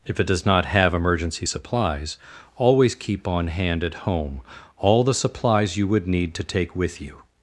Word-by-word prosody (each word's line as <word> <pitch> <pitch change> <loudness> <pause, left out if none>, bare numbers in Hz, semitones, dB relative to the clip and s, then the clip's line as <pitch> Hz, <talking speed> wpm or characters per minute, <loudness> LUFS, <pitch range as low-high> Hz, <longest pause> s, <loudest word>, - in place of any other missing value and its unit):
If - - -7
it - - +2
does 95 -2 0
not 95 -3 +4
have 95 -3 +4
emergency 85 -2 -1
supplies, 80 -10 -3 0.4
always 125 -1 +4
keep 105 -6 -6
on 85 -2 -1
hand 85 0 -2
at 85 - -6
home 75 -8 -4 0.4
all 110 +5 +5
the 135 +1 +2
supplies 110 -6 0
you 100 -1 +1
would 105 -3 0
need 90 -2 -1
to - - -5
take 90 -3 -3
with 90 -2 -4
you. - - -14
90 Hz, 185 wpm, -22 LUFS, 85-105 Hz, 0.4 s, all